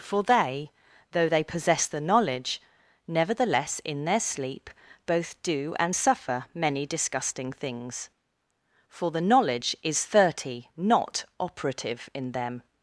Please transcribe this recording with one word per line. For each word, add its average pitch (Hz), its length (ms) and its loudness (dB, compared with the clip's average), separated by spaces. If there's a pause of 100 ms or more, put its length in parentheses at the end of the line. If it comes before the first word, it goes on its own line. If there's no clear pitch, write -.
For 202 220 -2
they, 151 480 2 (400)
though 170 180 2
they 156 140 4
possess 165 420 2
the 151 160 -6
knowledge, 151 580 2 (480)
nevertheless 165 800 0
in 147 200 -4
their 190 140 2
sleep - 520 -6 (340)
both 170 380 -2
do 151 340 -2
and 180 180 0
suffer 135 520 0 (100)
many 147 320 0
disgusting 131 640 -4
things. 123 580 -10 (760)
For - 240 -4
the 160 100 -2
knowledge 175 600 2
is 156 220 -2
thirty 143 720 2
not 190 480 0 (120)
operative 131 760 -6
in 127 160 -6
them. 120 320 -6 (200)